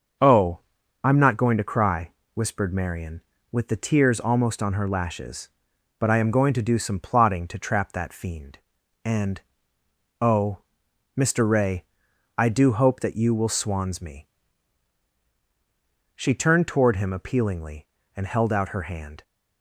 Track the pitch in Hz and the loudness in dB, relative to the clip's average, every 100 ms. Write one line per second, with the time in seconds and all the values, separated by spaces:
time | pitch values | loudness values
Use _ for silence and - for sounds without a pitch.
0 | _ _ 139 117 90 85 _ _ _ _ | _ _ 6 6 4 -4 _ _ _ _
1 | 127 143 139 104 123 110 104 123 104 82 | 2 4 4 4 0 0 0 0 0 0
2 | 82 _ _ - 107 - 98 95 92 85 | -6 _ _ -6 -6 -4 -4 -2 -4 -6
3 | 80 82 _ _ _ 120 - 110 - 151 | -8 -12 _ _ _ -6 -4 -6 0 2
4 | 135 113 113 123 117 - 104 98 98 95 | 4 2 0 0 0 -2 -4 -2 -2 -2
5 | 87 - 62 - - _ _ _ _ _ | -4 -8 -14 -14 -16 _ _ _ _ _
6 | 110 113 110 120 139 131 110 117 - 95 | 0 2 2 2 2 0 0 -2 -2 -8
7 | - 123 113 90 85 95 - 104 98 92 | -2 2 2 2 -8 -10 -4 -4 -2 -8
8 | 82 - 95 80 69 - _ _ _ _ | -10 -10 -10 -10 -14 -20 _ _ _ _
9 | 113 110 101 92 _ _ _ _ _ _ | -4 -2 -2 -6 _ _ _ _ _ _
10 | _ _ 117 107 104 95 _ _ _ _ | _ _ 2 2 0 -6 _ _ _ _
11 | _ - 135 - 110 110 98 92 _ _ | _ -4 -2 0 2 2 0 -4 _ _
12 | _ _ _ - 117 107 135 107 131 127 | _ _ _ 0 0 4 2 4 2 2
13 | 110 - 117 113 110 - 110 98 95 87 | -6 -2 0 0 -2 -2 -2 -2 -2 -6
14 | 85 69 _ _ _ _ _ _ _ _ | -10 -16 _ _ _ _ _ _ _ _
15 | _ _ _ _ _ _ _ _ _ _ | _ _ _ _ _ _ _ _ _ _
16 | _ - - 123 160 170 170 139 123 95 | _ -6 -2 0 2 2 2 2 2 2
17 | 98 92 - 127 107 87 78 78 _ _ | -2 -6 -4 -2 -2 -4 -10 -14 _ _
18 | _ - 95 117 113 104 98 101 82 82 | _ -10 -4 0 0 0 -2 -6 -8 -10
19 | 76 76 _ _ _ _ | -12 -18 _ _ _ _